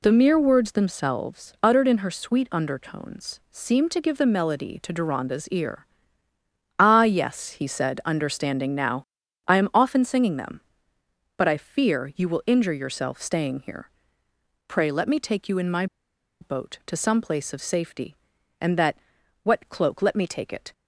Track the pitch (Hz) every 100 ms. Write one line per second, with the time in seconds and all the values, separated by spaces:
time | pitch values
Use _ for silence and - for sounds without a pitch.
0 | 208 226 269 320 277 254 226 - 190 -
1 | 139 123 - - - _ 220 247 262 226
2 | 190 - - 247 254 170 151 139 - -
3 | - - - - _ - - 240 330 349
4 | 320 277 262 196 160 143 139 - - 170
5 | 165 135 131 131 - 180 139 - _ _
6 | _ _ _ _ _ _ _ - 202 220
7 | 226 180 135 - - - 139 - 131 131
8 | - 160 151 - 143 135 135 139 131 127
9 | - _ _ _ - 190 202 214 254 262
10 | 247 262 233 139 92 - _ _ _ _
11 | _ _ _ - 175 151 - - 254 139
12 | 135 - 180 165 - 247 196 143 135 -
13 | 131 139 - 170 143 135 - - - _
14 | _ _ _ _ _ _ _ - 156 143
15 | 190 294 - 202 - 190 180 175 190 _
16 | _ _ _ _ - 135 - - - 165
17 | 220 226 - 151 - 139 - 175 165 -
18 | 127 _ _ _ _ _ 170 175 156 -
19 | _ _ _ _ 208 226 - - 156 -
20 | 196 214 180 - - - - _